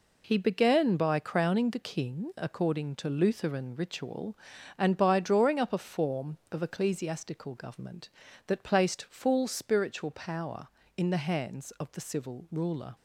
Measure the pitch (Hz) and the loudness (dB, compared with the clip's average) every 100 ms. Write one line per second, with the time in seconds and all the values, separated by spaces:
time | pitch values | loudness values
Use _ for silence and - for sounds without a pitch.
0 | _ _ - 214 208 185 233 294 285 170 | _ _ 0 2 2 4 6 6 4 4
1 | 160 151 - 180 170 196 240 233 - - | 4 2 2 2 4 2 2 -2 -4 -4
2 | 127 139 269 - - - 175 156 147 139 | -4 -4 -8 -6 -8 0 0 0 -4 -6
3 | 156 143 190 220 165 139 127 123 180 - | -4 2 2 2 -4 -4 -6 -6 -6 -6
4 | 131 - 214 - - - - - 190 185 | -8 -8 -8 -10 -18 -20 -20 0 2 4
5 | 190 190 185 202 247 302 240 185 - - | 4 4 4 4 4 2 -2 -2 -6 -2
6 | 151 131 143 156 _ 160 170 - 196 185 | -2 -2 -6 -10 _ -6 -6 0 -2 0
7 | 160 160 - 160 143 120 131 120 131 175 | -4 -6 -8 -10 -10 -10 -12 -12 -12 -14
8 | - _ - - - 190 - 196 185 - | -18 _ -20 -20 -4 -4 4 4 4 0
9 | - - 262 262 254 - - 214 196 - | -14 -2 2 2 0 -6 0 2 2 -4
10 | 156 - - 165 160 - - _ _ - | -8 -8 -6 -6 -6 -8 -14 _ _ -2
11 | 180 180 147 165 131 131 - - 151 - | 2 2 2 -2 -2 -8 -12 -10 -10 -10
12 | - 151 127 123 165 156 175 156 127 123 | -6 -6 -6 -12 -8 -4 -2 -4 -8 -14